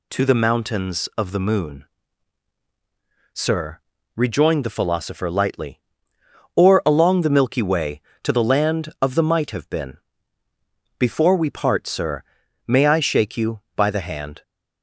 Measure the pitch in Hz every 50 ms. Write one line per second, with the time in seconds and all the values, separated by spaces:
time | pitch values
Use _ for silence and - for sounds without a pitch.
0 | _ _ - - 135 127 127 120 113 113 117 120 110 - 117 98 95 92 87 -
1 | - - _ - 104 90 95 98 92 101 110 104 85 73 71 71 71 _ _ _
2 | _ _ _ _ _ _ _ _ _ _ _ _ _ _ _ _ _ _ _ _
3 | _ _ _ _ _ _ _ - - - 107 90 80 76 78 _ _ _ _ _
4 | _ _ _ 110 123 123 110 143 151 160 160 151 123 113 - - 98 87 85 85
5 | - - 92 - 92 87 87 95 101 98 - - 78 71 69 _ _ _ _ _
6 | _ _ _ _ _ _ _ _ _ _ _ - 175 190 190 185 - 156 147 156
7 | 165 180 185 185 160 156 143 143 135 120 - 131 107 90 92 87 78 76 76 -
8 | _ _ _ _ - - 117 120 113 113 131 143 151 156 160 160 156 - - _
9 | - 135 127 160 156 156 165 165 151 - - 90 - _ 87 80 71 65 67 _
10 | _ _ _ _ _ _ _ _ _ _ _ _ _ _ _ _ _ _ _ _
11 | 127 117 - - 156 175 190 175 165 143 _ - - 135 107 - _ - - -
12 | 87 78 73 67 _ _ _ _ _ _ _ _ _ - 120 131 143 147 156 165
13 | 147 - - 123 110 - - 117 110 113 110 101 _ _ _ - 101 104 98 101
14 | 82 87 80 73 73 73 73 - _ _ _ _ _ _ _ _